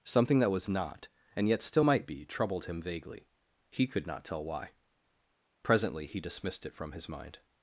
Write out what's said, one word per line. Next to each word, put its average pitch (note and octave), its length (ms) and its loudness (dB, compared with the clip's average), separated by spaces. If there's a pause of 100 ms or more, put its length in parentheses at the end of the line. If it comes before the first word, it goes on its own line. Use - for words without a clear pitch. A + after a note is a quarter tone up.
Something B2+ 360 4
that A2+ 120 4
was F#2 160 0
not F#2+ 400 -4 (280)
and G#2 120 2
yet A2 140 2
still - 220 4
might D3 260 4
be D2 180 -8
troubled F#2+ 400 -2
him E2+ 160 -6
vaguely. E2+ 460 -8 (420)
He C3 180 0
could D#2+ 200 -2
not D2+ 180 -8
tell D#2 180 -4
why. D#2 280 -6 (920)
Presently D#2 440 4
he F#2 140 -6
dismissed - 440 -4
it C2 100 -10
from D#2 180 -8
his E2+ 160 -8
mind. C#2+ 300 -12 (240)